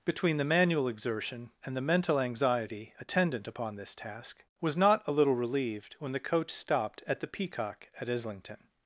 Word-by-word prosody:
Between 170 -2 +1
the 145 - +2
manual 160 -2 +4
exertion 120 +1 -4
and 130 -1 -6
the - - -1
mental 165 0 +3
anxiety 120 -3 0
attendant 165 - +1
upon 110 -3 -6
this 100 -1 -5
task, 110 +2 -10 0.2
was 160 -3 0
not 205 +4 +6
a - - -1
little 145 -2 +5
relieved 120 -3 -3
when 140 -4 -6
the 135 - -2
coach 165 +4 0
stopped - - 0
at - - -1
the - - -5
Peacock 170 - -6
at - - -6
Islington. 110 -6 -5
130 Hz, 175 wpm, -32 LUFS, 115-160 Hz, 0.2 s, not